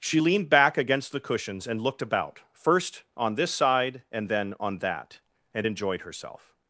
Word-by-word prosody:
She 160 - +3
leaned 170 +3 +3
back 140 +2 +7
against 135 +1 +1
the 140 - -4
cushions 95 -5 -5
and 110 -1 -4
looked 135 +1 -2
about, - - -2
first 175 +3 +1
on 110 -3 -1
this 175 +7 0
side 130 -2 +2
and 110 -2 -5
then 105 -2 -1
on 100 -3 -4
that, - - -5 0.3
and 110 +1 -2
enjoyed 95 -4 -2
herself. - - -14
125 Hz, 180 wpm, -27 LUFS, 105-140 Hz, 0.3 s, back